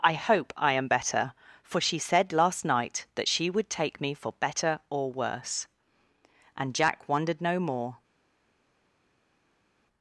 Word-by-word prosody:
I 165 - +7
hope 185 - +2
I - - +4
am 130 0 +1
better, 125 - +1 0.3
for - - -2
she 165 - +2
said 175 +4 +3
last 170 +3 +3
night 120 -1 0
that - - 0
she 170 +2 +3
would 220 +4 -1
take 155 -3 -2
me 140 -1 -2
for 130 -6 -7
better 160 +6 0
or 140 -2 -2
worse." 125 - -3 0.9
And 135 -1 -4
Jack 160 +2 +2
wondered 160 +3 0
no 175 +1 +1
more. 125 -7 -4
155 Hz, 145 wpm, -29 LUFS, 130-170 Hz, 0.9 s, I